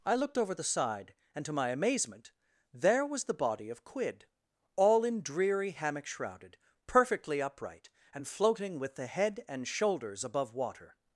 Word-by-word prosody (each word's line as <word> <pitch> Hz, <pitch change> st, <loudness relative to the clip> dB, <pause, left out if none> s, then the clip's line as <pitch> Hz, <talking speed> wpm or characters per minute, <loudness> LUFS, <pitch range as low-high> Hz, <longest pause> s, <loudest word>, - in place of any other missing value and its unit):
I -, -, +4 dB
looked 280 Hz, +1 st, -1 dB
over 210 Hz, -6 st, +1 dB
the 160 Hz, -, -7 dB
side, 100 Hz, -9 st, 0 dB, 0.2 s
and, 150 Hz, 0 st, -6 dB
to 155 Hz, -, -5 dB
my 135 Hz, -4 st, +1 dB
amazement 230 Hz, -, 0 dB, 0.4 s
there 275 Hz, +2 st, +5 dB
was 285 Hz, -3 st, -3 dB
the 230 Hz, -, -1 dB
body 110 Hz, -, -2 dB
of 120 Hz, -, -10 dB
Quid, -, -, -5 dB, 0.5 s
"All 215 Hz, +4 st, +7 dB
in 235 Hz, -2 st, -1 dB
dreary 195 Hz, +5 st, +1 dB
hammock 150 Hz, -4 st, -4 dB
shrouded," -, -, -8 dB, 0.3 s
perfectly 235 Hz, -, +4 dB
upright, 140 Hz, 0 st, -7 dB, 0.2 s
and 140 Hz, -1 st, -10 dB
floating 200 Hz, -5 st, +1 dB
with 135 Hz, 0 st, -6 dB
the 130 Hz, -3 st, -7 dB
head 205 Hz, -, -1 dB
and 130 Hz, -3 st, -7 dB
shoulders 175 Hz, -, 0 dB
above 130 Hz, -2 st, -3 dB
water. 125 Hz, -5 st, -6 dB
160 Hz, 165 wpm, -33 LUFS, 135-220 Hz, 0.5 s, All